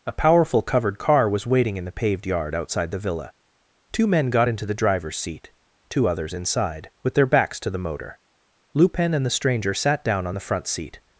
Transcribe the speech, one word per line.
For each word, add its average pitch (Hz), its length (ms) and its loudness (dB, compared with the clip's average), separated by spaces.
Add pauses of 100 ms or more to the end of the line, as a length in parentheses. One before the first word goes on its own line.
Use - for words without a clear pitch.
A 120 40 -6
powerful 156 520 4
covered 113 340 0
car 135 320 2
was 101 160 0
waiting 117 320 2
in 90 80 -6
the 90 60 -6
paved 101 340 -2
yard 82 300 -2
outside 85 340 -4
the 95 80 -6
villa. 85 340 -6 (600)
Two 226 160 2
men 160 240 2
got 120 180 4
into 113 160 -4
the 104 100 -4
driver's 95 440 0
seat, - 340 -10 (380)
two 123 180 2
others 82 260 -2
inside, 90 580 -4 (120)
with 131 120 -2
their 135 120 4
backs 127 340 2
to 107 100 -4
the 92 80 -4
motor. 78 420 -6 (540)
Lupin 170 400 4
and 139 120 0
the 123 40 0
stranger 117 440 0
sat 143 300 -2
down 98 220 0
on 92 100 -4
the 98 60 -6
front - 280 -4
seat. - 320 -8 (200)